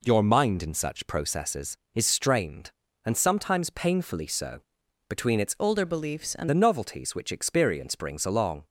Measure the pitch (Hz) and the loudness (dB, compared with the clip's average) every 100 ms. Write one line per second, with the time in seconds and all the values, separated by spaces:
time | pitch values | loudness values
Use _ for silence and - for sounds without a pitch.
0 | 120 110 104 120 135 92 80 78 76 - | 6 6 8 6 4 0 -2 -2 -4 -6
1 | - 76 73 80 71 69 69 - _ 117 | -4 -4 -2 -4 -4 -6 -8 -12 _ -2
2 | - - 139 127 80 71 - _ _ _ | 0 2 2 2 0 -10 -18 _ _ _
3 | - 117 185 208 - 185 170 - 170 185 | -4 2 2 2 0 -2 -2 -2 0 0
4 | 170 85 76 - - 64 _ _ _ _ | -2 -6 -4 -6 -6 -10 _ _ _ _
5 | _ - 123 110 101 - 208 214 180 165 | _ -4 0 2 0 0 0 0 0 -4
6 | 151 151 - - 170 156 226 160 - - | -4 -6 -8 -4 0 4 4 2 -4 -8
7 | 64 90 - 87 - 170 139 76 65 - | -8 -8 -8 -4 0 2 2 0 -6 -8
8 | 71 73 92 107 98 76 73 | -6 -4 -2 0 0 -2 -10